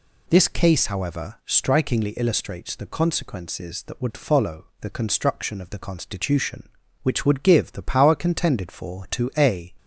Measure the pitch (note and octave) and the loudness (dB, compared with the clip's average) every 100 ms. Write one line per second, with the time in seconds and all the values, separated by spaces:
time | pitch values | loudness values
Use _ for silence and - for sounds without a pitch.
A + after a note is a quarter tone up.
0 | _ _ _ F3+ - - E3+ D#3 - G2 | _ _ _ 4 4 4 4 4 0 -2
1 | F2+ E2 E2 - - - - C#3+ D3 A#2 | -4 -6 -10 -12 -4 -2 2 2 2 0
2 | G#2 A2 A#2+ G#2 - F2+ - - G2+ - | 0 0 0 0 -6 -10 -10 -10 -10 -2
3 | E3 - - F#2+ E2+ - F2 - - - | 0 -2 -8 -10 -10 -10 -10 -10 -12 -6
4 | B2 - - D3+ G2 D#2+ - _ G#2+ - | -6 -6 2 2 2 -6 -18 _ -10 -4
5 | A2 - C#3 - - G2+ F2+ F#2+ - F2+ | -4 0 -2 -2 -8 -8 -10 -10 -8 -10
6 | - F#2+ - C#3+ - - - _ _ _ | -10 -8 0 0 0 -8 -16 _ _ _
7 | C3 B2 C#3+ C#3+ - D#3+ - - - C3 | -4 0 0 2 6 6 4 -4 0 4
8 | D3 D#3 F3 E3+ E3+ A#2+ - - F2+ F#2 | 4 4 0 0 2 0 -2 -8 -8 -8
9 | F#2+ - A#2+ - C#3 F#2 E2+ - | -8 -4 -2 2 2 2 -8 -18